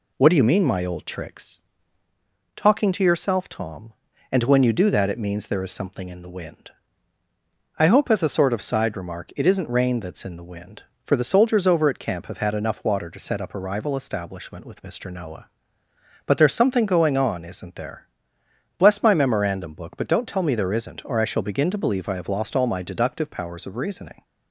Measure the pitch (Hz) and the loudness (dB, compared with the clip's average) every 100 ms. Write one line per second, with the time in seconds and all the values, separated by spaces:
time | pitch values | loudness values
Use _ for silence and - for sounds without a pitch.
0 | _ _ 139 170 113 190 160 92 90 85 | _ _ 4 6 4 4 2 0 -2 -4
1 | - - 78 - - - _ _ _ _ | -8 -10 -10 -8 -10 -10 _ _ _ _
2 | _ _ _ _ _ - 202 208 208 180 | _ _ _ _ _ 0 2 2 0 2
3 | 185 170 - 185 - - 80 78 110 _ | 2 2 0 -2 -6 -10 -10 -10 -16 _
4 | _ _ _ 123 120 135 123 113 208 120 | _ _ _ 0 4 4 4 4 2 2
5 | 98 101 104 101 - 101 95 - 95 - | 0 -2 -4 -4 -4 -4 0 0 -2 -8
6 | 92 90 87 87 82 - - _ _ _ | -10 -10 -10 -10 -12 -14 -20 _ _ _
7 | _ _ _ _ _ _ _ - 160 247 | _ _ _ _ _ _ _ 0 4 4
8 | - 226 160 - 139 120 - 110 110 104 | 4 2 4 4 4 2 2 2 0 -2
9 | 90 85 - - 143 196 - 123 127 123 | -8 -8 -8 0 0 0 0 0 0 -2
10 | 92 - 95 85 87 85 85 107 _ _ | -4 -6 -6 -10 -12 -14 -16 -20 _ _
11 | - 127 123 196 226 214 180 170 151 - | 0 2 4 4 4 4 2 2 2 0
12 | - 90 - - 104 104 110 - 117 98 | -6 -6 -6 -2 -2 0 -2 -2 -2 -2
13 | 85 92 - 101 95 101 92 101 147 135 | -4 -6 -4 -2 -4 -6 -6 -4 -4 -4
14 | - 92 85 90 - - 131 - 92 - | -4 -6 -8 -12 -12 -14 -16 -16 -10 -8
15 | 95 90 82 80 - _ _ _ _ _ | -8 -10 -10 -14 -18 _ _ _ _ _
16 | _ _ - 139 147 - 254 254 214 170 | _ _ -2 4 6 6 4 2 2 2
17 | 160 135 131 87 85 87 87 - 76 - | 2 2 0 -2 -8 -10 -10 -10 -12 -12
18 | _ _ _ _ _ _ _ _ 196 - | _ _ _ _ _ _ _ _ 6 6
19 | 226 175 135 110 101 95 85 80 82 - | 4 4 2 2 0 -2 -6 -10 -12 -6
20 | 113 185 240 196 170 113 95 110 101 87 | 0 0 0 -2 0 0 0 0 -4 -8
21 | - 117 110 113 101 101 160 196 151 98 | -4 -2 0 -2 -2 -2 -2 0 -2 -2
22 | 92 92 87 101 107 131 127 92 90 92 | -2 -6 -4 -2 -2 0 0 -2 -4 -2
23 | 123 - 151 - 87 85 - 104 175 - | -2 -2 -8 -6 -8 -8 -10 -6 -6 -8
24 | 80 - _ _ _ | -12 -18 _ _ _